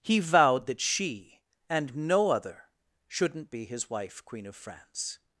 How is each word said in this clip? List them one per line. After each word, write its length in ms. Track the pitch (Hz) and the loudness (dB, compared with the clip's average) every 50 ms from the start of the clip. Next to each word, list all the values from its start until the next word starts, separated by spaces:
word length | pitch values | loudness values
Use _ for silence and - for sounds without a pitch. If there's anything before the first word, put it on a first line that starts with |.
He 180 | _ - 220 214 | _ 2 2 2
vowed 460 | 175 160 170 170 151 135 127 131 - | 2 6 6 8 8 8 6 2 0
that 140 | 135 123 - | -6 -6 -4
she 600 | - - - - 196 165 117 101 90 - _ _ _ _ _ _ _ _ | -2 -2 -2 -2 -4 -6 -6 -10 -14 -20 _ _ _ _ _ _ _ _
and 260 | 165 156 147 131 120 | -4 -2 -2 -4 -6
no 360 | 147 151 160 180 202 214 196 | -6 0 2 2 4 4 4
other 340 | 135 104 - 95 - - - _ _ _ _ _ _ _ _ | 2 0 0 -6 -14 -14 -20 _ _ _ _ _ _ _ _
shouldn't 440 | _ - - - - - 160 151 - | _ -2 -2 -2 -2 -2 -6 -12 -10
be 140 | - 117 110 | -10 -10 -8
his 240 | 95 120 120 - _ | -8 -8 -8 -6 _
wife 340 | 117 104 101 87 - - _ | -6 -6 -6 -8 -12 -18 _
Queen 200 | - - 113 101 | -14 -14 -12 -12
of 100 | 101 98 | -14 -16
France. 640 | - - 107 87 73 - _ _ - - - - _ _ _ _ _ | -14 -16 -16 -16 -16 -20 _ _ -10 -10 -10 -10 _ _ _ _ _